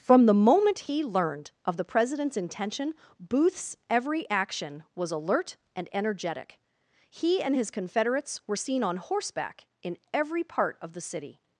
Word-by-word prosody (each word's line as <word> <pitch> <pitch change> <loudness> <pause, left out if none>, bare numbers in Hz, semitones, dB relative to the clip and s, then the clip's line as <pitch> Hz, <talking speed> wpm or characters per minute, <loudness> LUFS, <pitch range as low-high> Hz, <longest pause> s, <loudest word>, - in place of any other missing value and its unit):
From 255 -1 +9
the 210 - +8
moment 295 - +6
he 295 +2 -1
learned 165 - -2
of 180 -2 0
the 185 - -2
President's 260 +3 0
intention, 210 - -4 0.3
Booth's 285 - +1
every 295 +7 +1
action 170 -6 -2
was 175 -1 -4
alert 175 - -1 0.2
and 180 -2 -7
energetic. 200 -5 -4 0.5
He 345 +3 +1
and 270 - 0
his 245 -7 0
confederates 230 +8 -1
were 205 - -2
seen 255 +5 -1
on 180 -2 -1
horseback 400 - -5 0.2
in 175 -2 -6 0.2
every 330 +3 0
part 330 - -1
of 165 0 -11
the 175 - -11
city. 145 -3 -9
220 Hz, 155 wpm, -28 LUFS, 180-290 Hz, 0.5 s, From